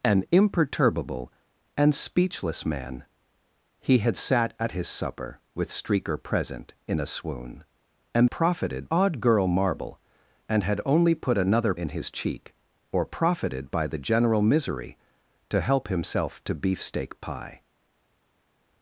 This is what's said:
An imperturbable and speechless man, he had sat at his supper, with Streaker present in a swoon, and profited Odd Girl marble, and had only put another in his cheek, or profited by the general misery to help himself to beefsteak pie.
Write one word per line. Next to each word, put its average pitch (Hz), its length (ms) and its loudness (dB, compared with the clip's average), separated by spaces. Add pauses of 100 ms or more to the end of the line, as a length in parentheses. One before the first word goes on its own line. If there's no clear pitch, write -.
An 101 280 4
imperturbable 123 1000 2 (460)
and 147 160 4
speechless - 720 -2
man, 65 400 -4 (760)
he 127 200 4
had 107 180 0
sat 120 420 0
at 85 120 -2
his 87 160 -4
supper, 64 520 -6 (140)
with 90 160 -2
Streaker 92 480 -2
present 71 560 -4 (140)
in 87 120 -2
a 73 60 -2
swoon, 65 600 -8 (480)
and 120 140 6
profited 117 640 0
Odd 170 300 0
Girl 107 260 4
marble, 90 540 0 (480)
and 107 160 2
had 101 220 0
only 165 280 4
put 127 220 0
another 104 400 2
in 82 140 -4
his 76 200 -4
cheek, - 460 -6 (360)
or 90 140 0
profited 85 680 -2
by 78 160 0
the 73 120 -4
general 113 420 2
misery 104 560 0 (540)
to 95 100 2
help 127 280 0
himself 85 560 -2
to 92 100 -2
beefsteak 78 680 -4
pie. 64 400 -10 (1200)